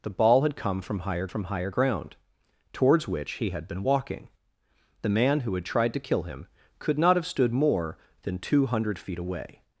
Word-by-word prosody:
The - - -5
ball 115 +5 +6
had 150 -1 +1
come 95 -6 -3
from 100 +1 -5
higher 95 0 -3
from 100 +2 -5
higher 95 0 -4
ground, 125 - -1 0.6
towards - - +4
which - - -4
he - - -2
had - - -7
been 95 +3 -6
walking. 135 +4 -1 0.7
The 110 - -1
man 130 +8 +3
who 115 -7 -3
had 90 -1 -4
tried 115 +2 +1
to - - -2
kill - - -1
him - - -11 0.3
could 150 - -1
not 175 +4 +6
have 180 -2 -1
stood 130 -9 +1
more 120 - +1 0.3
than 90 - -4
two 140 +7 +3
hundred 110 -5 -1
feet 90 +1 -8
away. 90 -1 -7
110 Hz, 200 wpm, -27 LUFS, 95-135 Hz, 0.7 s, ball